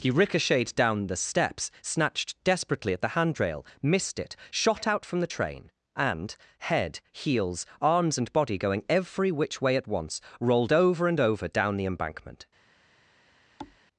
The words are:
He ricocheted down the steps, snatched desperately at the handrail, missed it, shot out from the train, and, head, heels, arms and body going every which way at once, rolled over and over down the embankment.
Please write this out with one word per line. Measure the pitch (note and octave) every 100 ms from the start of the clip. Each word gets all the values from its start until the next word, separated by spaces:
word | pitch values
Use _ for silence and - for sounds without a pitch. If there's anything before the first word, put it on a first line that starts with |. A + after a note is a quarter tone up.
He | B2+
ricocheted | B2+ G3+ E3+ - C#3 A#2
down | - A#2 G#2+ F#2+
the |
steps, | F#2 - F3 C3 - - -
snatched | - - D3+ - - -
desperately | - F#3 - C#3 G#2
at | F#2
the | A2+
handrail, | E3 E3 - F#2+ D2+ - -
missed | C#3 F#3+ - -
it, | - - -
shot | - A3 G#3 A3
out | G#3
from | - F3+
the | F3
train, | - F2 C#2 - _ _
and, | - C#3 E2 F#2+ - - _
head, | - D#3 E2+ - _
heels, | - D#3 A#2+ F#2 F2 - -
arms | D3 F3 E3+ C#3+
and | A#2+
body | D#3 C#3+ F#2+
going | G2+ G2+ -
every | F3 F3+ - F#3+
which | D3 D3+ -
way | C3 C3
at | G#2+
once, | G2 D#2 - - -
rolled | A#2+ A#2+ A#2
over | D#3 F#3 E3+ F3
and | E3
over | A2+ G#2+ F2
down | A2 G2+ G2
the |
embankment. | F#2+ F2+ D#2 - - B1+ - _ _ _ _ _ _ _ _ _ _ _ - _ _